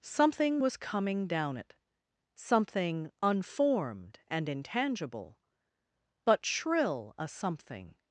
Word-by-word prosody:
Something 295 -1 +3
was 265 -1 +2
coming 195 -1 -2
down 155 -6 -1
it 120 - -12 0.6
something 180 -8 +1
unformed 190 - +1
and 160 -1 -2
intangible, 235 - -3 0.8
but - - +5
shrill 275 - 0
a 155 - -5
something. 145 - -7
190 Hz, 95 wpm, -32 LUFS, -, 0.8 s, but